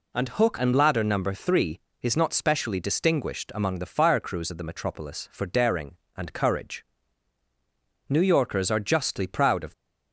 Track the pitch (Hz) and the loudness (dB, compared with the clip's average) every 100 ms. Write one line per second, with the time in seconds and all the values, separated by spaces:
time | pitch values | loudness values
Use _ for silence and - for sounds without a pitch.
0 | _ 120 127 - 226 - 127 127 151 120 | _ -4 -4 2 2 2 2 4 4 2
1 | 107 101 95 95 - 180 87 82 _ _ | 2 2 0 -2 0 2 0 -4 _ _
2 | 120 139 165 - - 151 - 95 98 - | -2 0 0 0 0 0 -2 -4 -2 0
3 | 160 160 90 65 - 107 98 92 90 - | 0 0 -2 -8 -8 -2 -2 -2 -4 2
4 | 165 127 - 90 82 85 80 - 95 - | 2 2 -2 -6 -6 -6 -8 -6 -6 -6
5 | 76 - - - 92 123 120 87 73 - | -10 -10 -14 -8 -2 2 2 0 -4 -14
6 | _ - 87 - 127 87 - - _ _ | _ -10 -10 -2 0 0 -4 -14 _ _
7 | _ _ _ _ _ _ _ _ _ _ | _ _ _ _ _ _ _ _ _ _
8 | _ 143 190 160 123 98 95 110 101 160 | _ 2 4 4 2 0 0 -2 0 0
9 | - - 92 - 139 92 78 _ _ _ | 0 -4 -4 2 2 2 -4 _ _ _
10 | _ | _